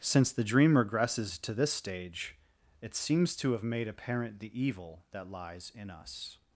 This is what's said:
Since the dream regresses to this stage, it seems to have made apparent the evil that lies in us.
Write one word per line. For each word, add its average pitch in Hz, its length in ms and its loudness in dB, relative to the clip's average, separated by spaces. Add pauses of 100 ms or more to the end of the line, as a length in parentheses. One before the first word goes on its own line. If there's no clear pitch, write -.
Since 135 280 6
the 120 120 0
dream 135 300 8
regresses 110 680 2
to - 120 -8
this 139 180 0
stage, 90 640 -8 (460)
it 110 140 -12
seems 165 400 2
to 135 160 0
have 113 100 0
made 117 260 -2
apparent 113 520 -4
the 107 200 -12
evil 90 520 -4
that 95 180 -10
lies 90 460 -12
in 101 160 -12
us. - 460 -14 (180)